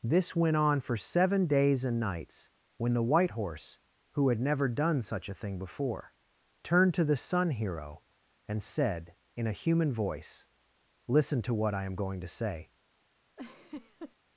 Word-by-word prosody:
This 175 +10 +3
went 165 -2 +3
on 150 -1 +4
for 120 -3 -3
seven 185 - +3
days 140 -3 +3
and 120 -2 0
nights, 95 -9 -5 0.3
when 120 +1 0
the 120 - +2
white 165 +9 +4
horse, 90 -9 -7 0.4
who 140 -2 +3
had 120 -3 +1
never 140 +2 +1
done 145 +2 0
such 100 -2 -4
a - - -6
thing 100 -2 -7
before, 115 +6 -6 0.5
turned 180 +1 +5
to 170 - +3
the 150 0 +3
Sun 180 +5 +1
Hero 85 - -6 0.5
and 105 0 -3
said 85 - 0 0.2
in 115 - -3
a 110 - 0
human 165 +5 +1
voice: 110 -4 -5 0.6
'Listen 140 -2 +3
to 120 - -2
what 110 -2 0
I 95 - -3
am 95 -1 -5
going 95 0 -4
to 90 - -8
say. 90 -4 -4
120 Hz, 165 wpm, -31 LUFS, 100-150 Hz, 0.6 s, turned